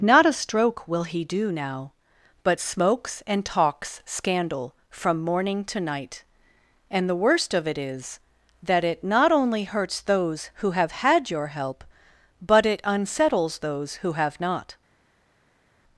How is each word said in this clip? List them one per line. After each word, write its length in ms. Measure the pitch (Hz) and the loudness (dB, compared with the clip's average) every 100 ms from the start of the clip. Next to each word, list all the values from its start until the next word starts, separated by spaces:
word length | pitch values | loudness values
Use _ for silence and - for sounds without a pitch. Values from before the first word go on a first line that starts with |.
Not 220 | 208 277 | 8 8
a 80 | 330 | 6
stroke 540 | 269 - 220 233 - - | 2 -2 2 2 0 -4
will 160 | 170 | -4
he 200 | 170 170 | -2 -6
do 280 | 156 185 214 | -4 -2 -2
now, 400 | 160 139 131 135 _ _ _ _ _ | -4 -6 -8 -12 _ _ _ _ _
but 160 | 190 170 | 0 2
smokes 640 | - - 180 254 - - - | -2 2 2 2 -2 -12 -4
and 180 | 202 | -4
talks 560 | 196 190 151 - - - | -2 2 2 0 -14 -14
scandal 680 | - - - 180 170 147 127 _ _ | -12 -6 -2 0 -2 -4 -8 _ _
from 320 | - 185 165 | -4 -2 0
morning 440 | 165 175 196 196 | 0 -2 -2 -4
to 160 | 202 220 | -6 -6
night. 440 | 165 143 127 - _ _ _ _ _ _ _ | -4 -6 -8 -16 _ _ _ _ _ _ _
And 220 | 190 185 | -2 0
the 60 | 180 | 2
worst 360 | 220 330 - | 2 2 0
of 140 | 185 156 | -2 -2
it 140 | 151 | -6
is, 400 | 135 131 123 - _ _ _ _ | -6 -8 -12 -18 _ _ _ _
that 220 | 180 180 | 0 2
it 200 | 170 160 | 2 -2
not 280 | 185 220 320 | 0 4 4
only 320 | 311 254 220 | 4 2 -2
hurts 360 | 196 208 185 - | -4 -4 -4 -6
those 520 | - 196 175 156 - - | 0 2 2 -4 -12 -4
who 140 | 202 | -2
have 220 | 180 165 | 0 0
had 400 | - 254 339 254 | 2 2 2 2
your 160 | 160 147 | -6 -6
help, 360 | 147 135 - - _ _ _ _ _ | -6 -6 -8 -18 _ _ _ _ _
but 240 | 175 214 | 4 6
it 160 | 214 208 | 6 -2
unsettles 720 | - 202 196 - 311 226 160 - | -2 -2 -2 2 2 4 0 -2
those 380 | 151 143 143 - | -4 -4 -6 -4
who 160 | 180 | -4
have 280 | 160 151 - | 0 -2 -2
not. 360 | 175 170 - - _ _ _ _ _ _ _ _ _ _ _ | -4 -4 -8 -20 _ _ _ _ _ _ _ _ _ _ _